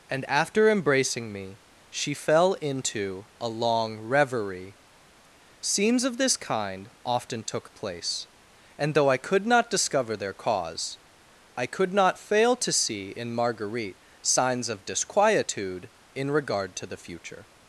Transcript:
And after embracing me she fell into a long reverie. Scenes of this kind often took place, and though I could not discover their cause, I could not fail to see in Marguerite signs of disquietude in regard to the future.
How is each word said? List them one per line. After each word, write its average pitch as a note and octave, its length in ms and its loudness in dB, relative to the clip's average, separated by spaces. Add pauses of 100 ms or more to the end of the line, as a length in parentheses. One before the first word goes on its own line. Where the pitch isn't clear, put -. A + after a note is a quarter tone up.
And C3+ 180 -4
after E3 420 4
embracing C3+ 640 2
me G2 280 -12 (300)
she - 240 -6
fell E3 420 4
into G#2+ 720 -4 (160)
a A#2+ 80 -2
long A2+ 500 0
reverie. A2 760 0 (840)
Scenes A3+ 440 2
of A#3+ 140 -2
this C4+ 180 2
kind G2+ 520 -6 (160)
often B2 380 -2
took - 320 -8
place, - 540 -8 (500)
and D3 160 -2
though C#3+ 160 6
I C3 80 4
could G3 260 0
not A#3 280 4
discover C3 440 0
their G2 160 -6
cause, F2+ 680 -4 (580)
I B2+ 80 -2
could F#3 260 -2
not F#3+ 280 2
fail A3+ 380 4
to - 140 -2
see G2 380 -2
in A#2 240 -8
Marguerite A2+ 640 -2 (240)
signs B2+ 460 0
of G#2+ 180 -8
disquietude A#2+ 1040 0 (240)
in C3+ 160 -4
regard A2+ 460 -2
to - 100 -10
the F#2 120 -12
future. - 520 -16 (200)